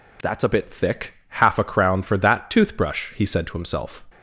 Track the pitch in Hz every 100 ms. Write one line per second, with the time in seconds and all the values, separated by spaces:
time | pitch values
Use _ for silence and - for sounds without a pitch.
0 | _ - 90 110 113 104 - - 90 -
1 | - _ _ - 110 - 104 - 92 95
2 | - 98 104 - - - 208 - 76 -
3 | - - 101 - 80 95 85 71 62 -
4 | - -